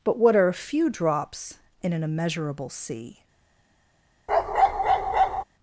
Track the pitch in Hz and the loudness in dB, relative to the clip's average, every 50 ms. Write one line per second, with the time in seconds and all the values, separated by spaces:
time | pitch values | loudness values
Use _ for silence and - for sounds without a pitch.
0 | _ - 233 247 226 233 208 208 185 180 180 - - - 285 302 330 311 226 - | _ -2 2 4 4 6 6 6 4 4 2 -2 -8 -4 0 0 0 0 0 0
1 | 170 160 147 147 151 - - - - - - _ _ _ _ _ - 180 170 160 | 0 0 0 0 -2 -6 -12 -16 -16 -16 -18 _ _ _ _ _ -4 -4 -2 -2
2 | 160 156 156 160 170 170 151 170 156 147 143 147 139 - - - - - 135 113 | -2 -4 -4 -2 -2 -2 -4 -4 -6 -6 -6 -8 -10 -12 -12 -14 -12 -10 -10 -12
3 | 117 - - _ _ _ _ _ _ _ _ _ _ _ _ _ _ _ _ _ | -12 -16 -18 _ _ _ _ _ _ _ _ _ _ _ _ _ _ _ _ _
4 | _ _ _ _ _ - - - - 392 - - 762 - - - 381 - 762 762 | _ _ _ _ _ 0 0 0 0 0 2 2 2 2 2 -2 2 2 2 2
5 | 392 762 - 762 762 - 762 762 - _ _ _ | 0 -2 2 2 2 2 0 -8 -10 _ _ _